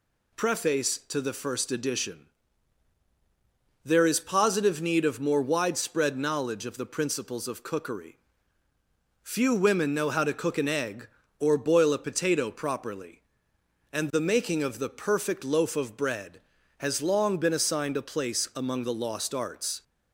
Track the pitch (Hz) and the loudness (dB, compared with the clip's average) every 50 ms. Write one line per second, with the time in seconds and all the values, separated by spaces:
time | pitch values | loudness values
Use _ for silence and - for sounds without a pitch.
0 | _ _ _ _ _ _ _ - - 226 226 - - 160 143 139 127 - - - | _ _ _ _ _ _ _ -2 0 0 0 2 2 0 0 2 0 -2 -4 -4
1 | _ _ - 147 127 139 123 - - 143 127 117 - - 131 120 117 135 123 117 | _ _ -4 -2 -2 -2 -6 -4 -6 -4 -4 -4 -2 -2 -4 -2 -2 -2 -2 -2
2 | - 104 87 73 71 _ _ _ _ _ _ _ _ _ _ _ _ _ _ _ | -4 -6 -8 -14 -20 _ _ _ _ _ _ _ _ _ _ _ _ _ _ _
3 | _ _ _ _ _ _ _ _ _ _ _ _ _ _ _ _ _ 127 160 165 | _ _ _ _ _ _ _ _ _ _ _ _ _ _ _ _ _ 4 6 6
4 | 165 165 151 - - - 185 190 208 220 185 214 202 202 170 147 165 170 165 165 | 6 6 4 0 -2 0 2 4 4 4 2 4 2 2 2 2 -2 2 2 2
5 | 156 151 127 113 139 147 147 143 135 123 160 170 180 180 - - - - - 151 | 2 2 -2 0 0 2 2 2 2 2 0 2 2 0 -2 -2 -6 -2 0 2
6 | 151 143 135 127 139 151 156 147 135 120 113 101 107 123 - - 123 - - - | 2 2 0 -2 -2 -2 -2 -2 -2 -4 -6 -6 -8 -10 -8 -8 -10 -6 -2 -2
7 | 151 143 - - 113 - 127 120 - 123 113 - _ - 160 151 - - 120 95 | -2 -2 -2 -6 -6 -6 -8 -6 -6 -6 -8 -8 _ -4 -4 -4 -4 -6 -8 -8
8 | 82 80 - _ _ _ _ _ _ _ _ _ _ _ _ _ _ _ _ _ | -10 -16 -20 _ _ _ _ _ _ _ _ _ _ _ _ _ _ _ _ _
9 | _ _ _ _ _ - - 202 247 262 247 196 180 208 202 180 156 143 143 151 | _ _ _ _ _ -8 -2 2 2 4 4 4 4 4 4 4 2 0 0 0
10 | 151 147 131 160 151 147 - - - 170 156 156 143 143 156 147 127 107 101 117 | 0 0 2 2 0 0 0 0 -2 -2 0 0 0 0 0 -2 -2 -4 -8 -12
11 | 117 - _ _ _ _ _ _ 143 151 151 143 117 147 165 170 160 151 143 131 | -16 -20 _ _ _ _ _ _ 2 2 2 4 4 4 6 6 6 6 4 0
12 | - 147 123 - 170 185 180 151 123 110 - - - 147 131 - - 113 101 95 | -2 -4 -4 -2 2 2 2 2 2 -2 -4 -4 -4 -4 -4 -4 -6 -10 -10 -10
13 | 92 85 - _ _ _ _ _ _ _ _ _ _ _ _ _ _ _ - 151 | -12 -16 -20 _ _ _ _ _ _ _ _ _ _ _ _ _ _ _ -4 -2
14 | 156 147 151 156 156 175 214 240 - - 170 156 143 135 110 107 135 123 - - | -2 0 0 0 2 4 2 2 2 0 -2 0 0 -2 -2 -4 -6 -6 -6 -6
15 | - 208 208 196 - 202 185 - - 135 147 160 165 - - 151 135 117 107 110 | 0 0 0 0 0 -4 -4 -4 -2 0 2 2 2 2 0 -4 -4 -4 -4 -2
16 | 143 135 123 104 98 87 87 80 _ _ _ _ _ _ _ _ - 143 135 - | -2 -2 -2 -4 -8 -12 -18 -20 _ _ _ _ _ _ _ _ -4 -2 -2 0
17 | 143 175 196 208 214 208 196 165 160 170 160 151 - - 165 151 147 143 139 139 | 0 2 2 4 2 2 2 2 2 2 2 2 0 0 0 -2 -2 -2 -2 -4
18 | 135 - - 156 135 120 110 - - - _ 135 131 127 127 127 120 120 120 113 | -6 -2 -4 -2 -2 -2 -2 -2 -4 -4 _ -6 -4 -4 -2 -2 -2 -2 -2 -2
19 | 120 113 110 104 - - 143 131 120 92 76 - - - - - _ _ _ _ | -4 -4 -4 -4 -6 -4 -4 -4 -4 -6 -6 -8 -6 -6 -6 -8 _ _ _ _
20 | _ _ | _ _